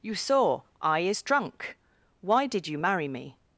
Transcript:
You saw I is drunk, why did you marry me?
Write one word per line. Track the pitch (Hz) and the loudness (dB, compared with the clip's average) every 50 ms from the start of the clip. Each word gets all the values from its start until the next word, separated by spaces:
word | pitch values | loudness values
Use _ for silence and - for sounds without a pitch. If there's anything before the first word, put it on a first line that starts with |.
| - | -6
You | 220 214 | -6 -6
saw | 175 - - 277 269 247 160 127 123 _ _ _ _ | -6 0 2 4 4 4 4 2 0 _ _ _ _
I | - 156 156 160 | 0 0 2 2
is | 175 190 208 - | 2 0 -2 -2
drunk, | - - 277 285 214 151 _ _ - - - _ _ _ _ _ _ _ _ _ | 0 0 0 0 0 -2 _ _ -12 -12 -12 _ _ _ _ _ _ _ _ _
why | - 185 220 254 277 | 0 2 2 2 2
did | 262 226 196 156 | 2 -2 -4 -4
you | 160 151 | -4 -4
marry | 147 160 185 196 180 151 143 | -2 0 0 0 0 -2 -4
me? | 131 120 135 139 - _ _ _ _ | -6 -8 -10 -12 -18 _ _ _ _